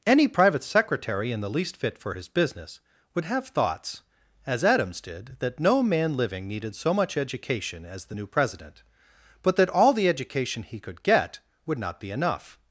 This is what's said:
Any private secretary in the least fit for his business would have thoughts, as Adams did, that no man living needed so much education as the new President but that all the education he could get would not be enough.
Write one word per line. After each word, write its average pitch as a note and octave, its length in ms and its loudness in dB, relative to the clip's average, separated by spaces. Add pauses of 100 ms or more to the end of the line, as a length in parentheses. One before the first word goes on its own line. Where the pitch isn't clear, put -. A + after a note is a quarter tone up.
Any C#4 220 6
private F#3+ 360 4
secretary B2 680 0
in A2 100 -4
the G2+ 80 -4
least D#3+ 280 -4
fit A#2 200 -4
for G2 160 -8
his F2+ 140 -10
business - 520 -2 (340)
would C#3+ 120 -4
have G#3 220 -4
thoughts, - 560 -2 (420)
as C3 180 -2
Adams E3 380 0
did, G2+ 380 -14
that B2+ 200 -4
no A#3 240 4
man D#3+ 340 0
living F#2+ 300 -2
needed G#2+ 280 -6
so - 180 0
much G3 240 -2
education B2+ 680 -4
as F#2 200 -12
the G#2 100 -12
new G2+ 140 -8
President D#2+ 560 -2 (600)
but F#3 140 4
that F#3 120 6
all A3+ 240 6
the G3+ 160 2
education C3+ 540 -2
he A2 160 -12
could - 240 -14
get D#3+ 360 2 (260)
would D3+ 140 -2
not F2+ 200 -6
be G2 120 -10
enough. C3 480 -4 (120)